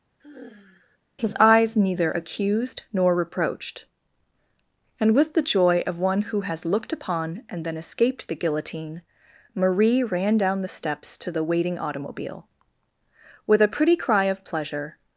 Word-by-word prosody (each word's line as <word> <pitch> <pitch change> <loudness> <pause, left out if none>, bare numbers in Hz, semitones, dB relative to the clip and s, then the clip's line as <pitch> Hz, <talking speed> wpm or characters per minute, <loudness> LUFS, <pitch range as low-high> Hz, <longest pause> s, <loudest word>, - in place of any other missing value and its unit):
His 220 -3 -1
eyes 225 +1 +7
neither 185 -5 +1
accused 205 +8 -3
nor 185 -3 +3
reproached. 175 -1 -3 1.1
And 220 +1 +4
with 305 +2 +3
the 325 - +3
joy 180 - +3
of 170 - -5
one 190 +2 +1
who 210 -1 -4
has 165 -4 -4
looked 210 - -2
upon 175 - -5
and 170 -4 -7
then 165 -1 -5
escaped 235 +10 -1
the 165 - -5
guillotine, 160 +1 -4 0.5
Marie 215 +5 +2
ran 210 +1 0
down 195 -1 0
the 185 - -5
steps 150 -4 -1
to 180 - -6
the 160 -1 -2
waiting 170 +2 -1
automobile. 140 -4 -8 1.0
With 215 0 +5
a 210 0 +4
pretty 325 +6 +4
cry 210 -11 +2
of 195 0 -2
pleasure 150 -3 -6
190 Hz, 140 wpm, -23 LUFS, 165-220 Hz, 1.1 s, eyes